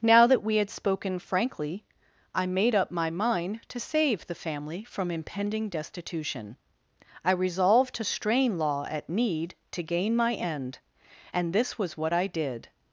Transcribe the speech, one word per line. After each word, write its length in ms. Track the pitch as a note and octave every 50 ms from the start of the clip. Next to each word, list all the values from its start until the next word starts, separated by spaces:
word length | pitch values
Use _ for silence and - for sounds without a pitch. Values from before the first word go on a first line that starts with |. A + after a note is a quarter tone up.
| A3
"Now 220 | A3+ A3+ A#3 A#3
that 160 | A#3+ C4 -
we 140 | F#3 G#3+ G#3+
had 160 | G#3+ G#3 G3+
spoken 480 | - - - G3+ F#3+ F#3+ - G3 F#3 F3+
frankly, 680 | - - - F#3 A3+ B3+ - - D3+ D3 E3+ G#3+ _ _ _ _ _ _ _ _ _ _ -
I 140 | - F#3
made 260 | F#3 F#3 F#3 G3 - -
up 160 | G3 - -
my 220 | - E3 E3 D#3+
mind 480 | E3 F3 G#3 A#3+ A3 F3 E3+ F#3 G#3+ A3+ -
to 120 | _ - B3
save 460 | - - - D#4 D#4 D4 A3+ E3+ -
the 80 | - E3+
family 500 | - - E3 D3+ D3 D3 D3+ D#3+ F#3+ A3+
from 280 | - - - F#3 F3
impending 580 | E3+ E3 D#3+ - - G3 G3+ G#3 G#3+ A3 A3 G#3
destitution. 880 | - D#3 D#3 - - F3+ E3 - F3 D#3+ D3+ - - B2+ G#2 G2+ A#2+ _ _ _ _ _ _ _ _ _ - _ - - -
I 80 | F3
resolved 640 | F#3 F3 F#3 F#3 E3+ F#3 F#3 F#3 G#3+ B3 C4 C4 -
to 80 | - G#3+
strain 540 | - - - - G#3 A#3 C4 C4+ B3 G3
law 300 | E3 D#3 D3+ C#3+ C#3+ C#3+ -
at 180 | D#3 D3+ -
need 460 | - E3 G#3+ B3 A3+ E3+ D#3 E3 F3+ - _ _ _
to 120 | - - E3
gain 320 | D#3+ F3 E3+ F#3+ A3 A#3
my 180 | A#3 A#3 A#3 A#3+
end, 460 | - - F3 D#3 C#3+ C3 B2+ - - _ _ _ _ _ - - - - - -
and 200 | F3+ F3 E3+ E3
this 240 | G3+ B3 - -
was 200 | - G3+ E3 -
what 160 | - D#3 D#3+ E3+
I 140 | F3 F#3+
did. 420 | G3 - E3 D3+ C3+ B2 A#2 - - _ _ _ _